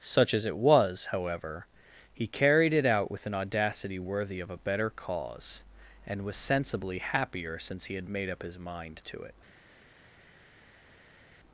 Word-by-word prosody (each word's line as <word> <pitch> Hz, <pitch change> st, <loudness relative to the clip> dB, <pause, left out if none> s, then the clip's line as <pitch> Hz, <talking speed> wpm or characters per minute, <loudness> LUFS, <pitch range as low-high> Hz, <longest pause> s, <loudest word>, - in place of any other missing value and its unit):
Such -, -, +4 dB
as 110 Hz, 0 st, +1 dB
it -, -, -3 dB
was, 110 Hz, -7 st, +6 dB
however, 90 Hz, -2 st, -5 dB, 0.4 s
he 115 Hz, -, -5 dB
carried 150 Hz, +8 st, +5 dB
it 150 Hz, -3 st, +4 dB
out 105 Hz, -5 st, +3 dB
with 100 Hz, -1 st, -10 dB
an 105 Hz, -, -5 dB
audacity 100 Hz, -1 st, -1 dB
worthy 100 Hz, +1 st, -5 dB
of 90 Hz, -, -9 dB
a 90 Hz, -, -9 dB
better 100 Hz, +4 st, -1 dB
cause, -, -, -6 dB, 0.4 s
and 100 Hz, 0 st, -6 dB
was 100 Hz, -1 st, -2 dB
sensibly 115 Hz, -8 st, +2 dB
happier 85 Hz, -2 st, -3 dB
since 90 Hz, -2 st, -3 dB
he 95 Hz, -, -6 dB
had 95 Hz, -1 st, -8 dB
made 100 Hz, -1 st, -4 dB
up 90 Hz, -, -7 dB
his 85 Hz, +1 st, -10 dB
mind 85 Hz, -3 st, -11 dB
to -, -, -10 dB
it. -, -, -15 dB
100 Hz, 155 wpm, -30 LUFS, 90-110 Hz, 0.4 s, was